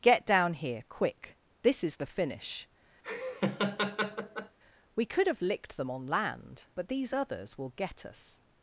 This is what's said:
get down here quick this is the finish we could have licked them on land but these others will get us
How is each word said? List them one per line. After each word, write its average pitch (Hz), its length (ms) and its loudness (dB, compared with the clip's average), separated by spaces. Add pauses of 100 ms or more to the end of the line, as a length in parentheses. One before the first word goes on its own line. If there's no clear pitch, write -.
get - 240 8
down 175 300 6
here 123 340 -4
quick - 480 -2 (240)
this 269 220 6
is 160 140 0
the 139 100 -4
finish - 600 -4 (2250)
we 233 100 2
could 392 220 2
have 302 160 0
licked - 340 -2
them 131 140 -2
on 131 160 -8
land 135 680 -4
but 180 120 -4
these 262 260 -2
others 104 460 -4
will 131 140 -6
get - 320 -6
us - 360 -8 (220)